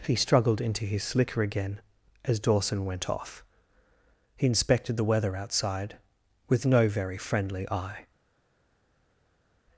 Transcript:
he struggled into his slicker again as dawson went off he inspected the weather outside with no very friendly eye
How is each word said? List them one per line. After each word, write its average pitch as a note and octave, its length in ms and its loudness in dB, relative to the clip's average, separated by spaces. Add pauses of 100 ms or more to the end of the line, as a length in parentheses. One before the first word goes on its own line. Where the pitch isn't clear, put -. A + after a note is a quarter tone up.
he B2 100 0
struggled A2+ 460 4
into A2+ 240 -4
his G2+ 180 -2
slicker A#2+ 400 0
again G2+ 360 -4 (460)
as A2+ 140 2
dawson G2+ 460 2
went F#2 240 -6
off - 340 -6 (920)
he C#3 120 0
inspected A#2+ 500 2
the A2+ 80 0
weather G#2+ 320 0
outside G2 640 -4 (500)
with B2+ 180 2
no A#2+ 220 6
very F#2+ 300 -2
friendly G2 520 -2
eye G2 360 -6 (1700)